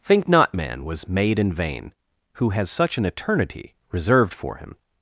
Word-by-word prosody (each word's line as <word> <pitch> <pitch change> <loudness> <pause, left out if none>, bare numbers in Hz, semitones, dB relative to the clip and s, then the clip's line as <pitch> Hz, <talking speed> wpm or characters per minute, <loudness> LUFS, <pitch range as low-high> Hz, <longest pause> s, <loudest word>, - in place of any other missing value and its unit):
Think 200 -1 +4
not 165 - +5
man 70 -6 -6
was 80 0 -7
made 100 +4 0
in 100 -3 +1
vain, 80 -4 -6 0.4
who 120 - -1
has 100 -3 -1
such 170 -5 +1
an 110 - 0
eternity 90 - -3 0.2
reserved 110 +4 +3
for - - -9
him.' - - -18
100 Hz, 180 wpm, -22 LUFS, 85-120 Hz, 0.4 s, not